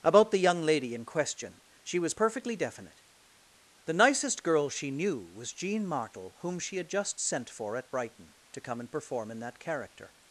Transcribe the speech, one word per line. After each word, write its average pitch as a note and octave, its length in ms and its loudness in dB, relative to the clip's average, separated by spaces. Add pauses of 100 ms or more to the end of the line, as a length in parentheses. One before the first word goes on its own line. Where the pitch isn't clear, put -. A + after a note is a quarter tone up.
About G3+ 280 8
the G3 80 2
young F3 240 4
lady C#3 320 2
in A#2 100 -10
question A2+ 560 -4 (220)
she - 160 -2
was E3 140 0
perfectly A3+ 420 0
definite; B2 480 -6 (840)
the D#3+ 80 -2
nicest B3+ 500 4
girl D3+ 260 4
she C#3 220 -6
knew C#3 420 -2
was A2+ 200 -12
Jean G3+ 320 -4
Martle, A2 540 -6
whom F3+ 200 -4
she - 180 -8
had F3 120 -6
just G3 320 -2
sent C3+ 300 -2
for G#2+ 260 -6
at B2+ 140 -6
Brighton A2+ 460 -6 (160)
to C3 100 -12
come A#2+ 180 -6
and A#2+ 120 -10
perform A#2+ 400 -4
in A2+ 80 -10
that A#2+ 200 -10
character. A#2+ 540 -8 (180)